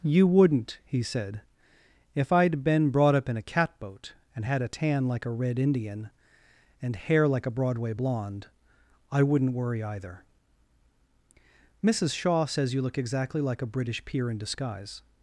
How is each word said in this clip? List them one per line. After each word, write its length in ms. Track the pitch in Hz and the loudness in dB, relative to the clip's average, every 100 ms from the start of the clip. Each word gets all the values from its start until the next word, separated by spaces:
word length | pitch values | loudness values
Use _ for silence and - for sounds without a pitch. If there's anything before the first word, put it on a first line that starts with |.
"YOU 220 | 151 165 | 4 6
wouldn't!" 540 | 190 190 185 139 113 - | 8 8 8 6 -2 -16
he 200 | _ 127 | _ -2
said. 400 | 113 123 101 107 _ _ _ _ _ _ _ | -2 -4 -6 -10 _ _ _ _ _ _ _
"If 160 | 143 139 | -4 2
I'D 320 | 175 180 151 | 4 4 2
been 260 | 143 156 151 | 2 4 4
brought 240 | 135 147 | 6 6
up 160 | 143 127 | 4 0
in 80 | 113 | -6
a 60 | |
catboat, 720 | - 170 165 _ 104 98 - - _ | -2 -2 -2 _ -16 -14 -20 -20 _
and 100 | 120 | -8
had 180 | 110 135 | -4 -2
a 80 | 120 | -4
tan 420 | - 156 143 127 | -2 -2 0 0
like 160 | 120 | -2
a 60 | 123 | -6
red 280 | 117 123 120 | -4 -2 0
Indian, 520 | 135 131 107 104 107 _ _ _ _ _ _ _ | 0 0 -4 -10 -12 _ _ _ _ _ _ _
and 120 | 127 | -8
hair 320 | 113 - 156 151 | -6 0 2 4
like 200 | 131 127 | 2 -2
a 40 | |
Broadway 440 | 117 127 117 117 | -2 -2 -2 -4
blonde, 560 | 110 131 117 101 101 - _ _ _ _ _ _ | -4 -2 -2 -6 -10 -14 _ _ _ _ _ _
I 100 | 139 | 0
wouldn't 320 | 139 147 131 | 2 4 2
worry 300 | 123 120 117 | -2 -4 -4
either. 400 | 107 104 95 90 _ _ _ _ _ _ _ _ _ _ _ _ _ _ _ _ | -6 -8 -12 -16 _ _ _ _ _ _ _ _ _ _ _ _ _ _ _ _
Missus 320 | 202 226 156 | 0 2 -2
Shaw 340 | - 180 165 151 | 0 0 2 0
says 280 | - 135 | -2 -2
you 80 | 131 | -2
look 160 | 127 143 | -2 -4
exactly 420 | 120 131 131 156 | -4 -4 -4 -2
like 220 | 139 120 | -2 -4
a 80 | 117 | -4
British 340 | 131 117 113 | -4 -4 -6
peer 280 | - 139 120 | -6 -4 -4
in 60 | 110 | -6
disguise." 640 | 107 - 131 101 101 - _ _ | -8 -8 -8 -8 -14 -18 _ _